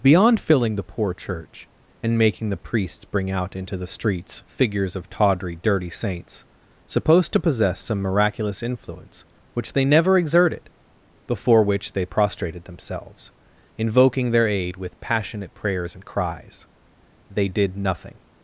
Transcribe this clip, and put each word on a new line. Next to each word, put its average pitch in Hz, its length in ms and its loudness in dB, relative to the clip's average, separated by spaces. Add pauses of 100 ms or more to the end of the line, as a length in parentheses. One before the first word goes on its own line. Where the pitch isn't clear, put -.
Beyond 196 380 6
filling 117 380 2
the 98 120 -6
poor 101 240 -2
church, - 560 -10 (320)
and 117 160 0
making 110 320 2
the 98 80 -2
priests - 480 -4
bring 95 240 -2
out 92 260 -2
into 95 220 -6
the 90 80 -4
streets - 600 -4
figures 101 480 -2
of 92 160 -10
tawdry 92 440 0
dirty 90 360 -2
saints, - 540 -8 (420)
supposed 165 460 2
to 202 60 0
possess 110 400 0
some 101 220 -4
miraculous 104 640 -2
influence 92 600 -10 (280)
which - 200 -6
they 135 120 2
never 165 320 4
exerted, 170 540 0 (560)
before 113 340 4
which 101 320 0
they 92 120 -2
prostrated 87 580 -2
themselves, - 680 -12 (460)
invoking 123 540 2
their 117 160 4
aid 92 280 -2
with 92 260 -10
passionate 107 520 -6
prayers 92 420 -4
and 87 120 -20
cries, - 640 -6 (600)
they 101 200 -2
did 95 260 0
nothing. 95 460 -6 (220)